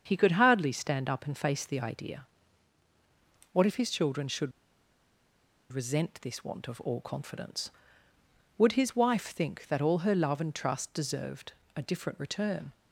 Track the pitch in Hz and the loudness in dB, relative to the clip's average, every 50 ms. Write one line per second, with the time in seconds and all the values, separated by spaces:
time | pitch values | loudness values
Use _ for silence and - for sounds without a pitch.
0 | _ - 196 180 208 190 165 190 247 254 247 202 160 139 120 - - - 143 135 | _ -2 2 4 4 4 6 8 8 8 8 6 4 -2 -2 -2 -2 -2 0 0
1 | 131 123 135 - - 143 143 - - 147 139 - - - 143 127 123 113 110 - | 0 -2 -4 -4 -4 -8 -4 -2 0 0 0 -2 -4 -4 -4 -4 -4 -6 -6 -8
2 | - - - 143 - _ _ _ _ _ _ _ _ _ _ _ _ _ _ _ | -8 -10 -10 -12 -14 _ _ _ _ _ _ _ _ _ _ _ _ _ _ _
3 | _ _ _ _ _ _ _ _ - _ _ 180 185 208 - - 247 - - - | _ _ _ _ _ _ _ _ -20 _ _ 4 4 4 2 0 -4 -2 0 0
4 | 175 143 127 147 139 135 - - 151 131 - _ _ _ _ _ _ _ _ _ | 0 0 0 -2 -6 -6 -4 -4 -4 -6 -6 _ _ _ _ _ _ _ _ _
5 | _ _ _ _ _ _ _ _ _ _ _ _ _ _ 127 135 120 123 135 151 | _ _ _ _ _ _ _ _ _ _ _ _ _ _ -6 -6 -2 0 0 0
6 | 170 - _ - - 131 - - - - - - - - 120 - - - 120 123 | 0 0 _ -10 -10 -8 -8 -8 -8 -8 -8 -8 -8 -10 -10 -6 -4 -4 -4 -4
7 | - - 135 139 139 - - - - - - - - - _ - _ - - _ | -4 -6 -8 -8 -8 -8 -10 -10 -10 -8 -8 -8 -10 -10 _ -20 _ -20 -20 _
8 | _ _ _ _ _ _ _ _ _ _ _ - 214 233 - 254 269 233 - 240 | _ _ _ _ _ _ _ _ _ _ _ 6 6 6 6 4 0 2 2 2
9 | 233 247 240 196 - - - - 165 139 - - - - 151 139 143 156 175 170 | 4 4 2 0 -2 -6 -4 -2 -2 -2 -2 -10 -4 -4 -2 2 4 4 2 4
10 | 165 208 202 185 160 143 143 139 165 156 143 - - 135 135 - - - _ - | 2 2 2 4 2 2 0 0 -2 -4 -4 -2 -2 -2 -2 -2 -6 -6 _ -6
11 | 147 131 143 135 131 131 139 139 - - - _ _ _ _ 156 - - - - | -4 -2 -4 -4 -4 -8 -8 -10 -14 -20 -20 _ _ _ _ -10 -6 -4 -6 -4
12 | - 147 - - - - - - 208 214 185 - - 139 - _ _ _ | -4 -8 -6 -6 -8 -8 -4 -4 -2 -2 -2 -4 -6 -12 -16 _ _ _